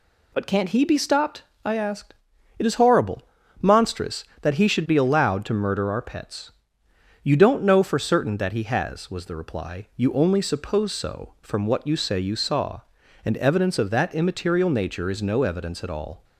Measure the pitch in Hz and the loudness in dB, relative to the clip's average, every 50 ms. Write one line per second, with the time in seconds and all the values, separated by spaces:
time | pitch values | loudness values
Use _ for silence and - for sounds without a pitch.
0 | _ _ _ _ _ _ _ 131 127 - 190 196 190 180 208 240 285 - 311 277 | _ _ _ _ _ _ _ -8 -4 0 -2 0 0 0 0 0 2 2 2 0
1 | - - 285 285 302 294 - - _ _ _ _ _ 214 220 226 214 208 208 202 | 2 0 0 0 0 -2 -8 -16 _ _ _ _ _ -4 -4 -2 -4 -4 -6 -8
2 | - _ - _ _ _ _ _ _ _ _ - - 226 - - 240 247 247 185 | -12 _ -20 _ _ _ _ _ _ _ _ -2 -2 -2 4 4 6 6 8 6
3 | 117 98 92 - _ _ _ _ _ _ _ - - 185 208 226 226 - - - | 4 2 -6 -10 _ _ _ _ _ _ _ 0 4 6 6 6 6 2 -2 -6
4 | - 87 - - - _ _ - - 151 143 147 208 202 - - 160 156 160 147 | -6 -6 -6 -10 -14 _ _ -2 -2 -2 2 4 2 2 2 0 0 2 2 4
5 | 131 127 143 156 143 110 95 98 107 - 117 104 101 98 98 101 101 101 101 117 | 4 4 4 2 2 2 0 -2 -2 -2 -2 0 0 0 0 0 -2 -2 -2 -4
6 | - - - 98 - _ - - - - _ _ _ _ _ _ _ _ _ _ | -6 -8 -12 -12 -12 _ -16 -18 -18 -18 _ _ _ _ _ _ _ _ _ _
7 | _ _ _ _ _ 143 143 147 185 233 277 - 190 196 190 190 180 - - 139 | _ _ _ _ _ 2 6 8 8 6 6 2 4 4 4 4 4 2 -2 -4
8 | - - 170 175 - 110 104 104 104 95 107 113 107 101 123 104 78 65 65 - | 0 2 0 0 2 -2 -2 -2 -2 -2 -2 -4 -4 -2 -2 -2 -2 -2 -8 -12
9 | - - 95 90 87 - 85 80 78 - - 82 78 82 87 92 104 _ _ - | -12 -10 -10 -10 -8 -10 -12 -12 -12 -10 -10 -10 -10 -10 -12 -14 -16 _ _ 0
10 | 123 135 - 131 156 180 196 196 190 - - 147 - - - 202 214 196 - - | 0 0 2 2 2 2 2 0 0 -2 -4 -6 -4 -2 0 0 0 -2 -6 -8
11 | - - - - 92 - _ _ _ - - 107 101 107 127 - - 147 156 156 | -8 -8 -10 -10 -14 -18 _ _ _ -4 -4 -2 0 0 -2 -2 -2 -4 -4 -4
12 | - - 104 95 95 95 107 - - - 147 139 104 - - - _ _ _ _ | -2 -4 -2 -2 -2 -4 -4 -4 -4 -4 -2 -4 -4 -6 -8 -14 _ _ _ _
13 | _ _ _ - - 110 113 - 113 135 160 185 185 185 175 - 113 95 110 120 | _ _ _ -8 -4 -4 -4 0 0 0 2 2 0 0 0 -2 -2 0 0 -2
14 | 165 - - 156 165 180 175 - - 180 170 175 185 180 147 110 95 92 - - | -2 -2 -2 -2 -2 -2 -2 -2 -2 -2 0 0 0 0 0 0 -2 -2 -4 -4
15 | 87 92 98 104 104 101 104 127 139 95 82 87 87 82 87 - - - 80 76 | -4 -4 -4 -2 -2 -2 0 0 0 -2 -2 -4 -6 -8 -8 -8 -8 -8 -8 -8
16 | 76 - - - _ _ _ | -8 -10 -12 -16 _ _ _